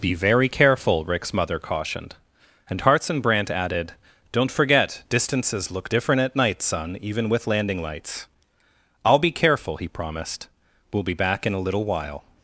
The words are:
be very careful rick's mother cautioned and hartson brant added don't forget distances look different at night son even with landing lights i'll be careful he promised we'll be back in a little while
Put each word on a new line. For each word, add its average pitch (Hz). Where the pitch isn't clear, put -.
be 101
very 113
careful 123
rick's 87
mother 85
cautioned 85
and 98
hartson 147
brant 107
added 87
don't 127
forget 135
distances 120
look 92
different 131
at 131
night 120
son 85
even 107
with 113
landing 104
lights 76
i'll 127
be 165
careful 147
he 85
promised 80
we'll 101
be 90
back 95
in 104
a 95
little 92
while 76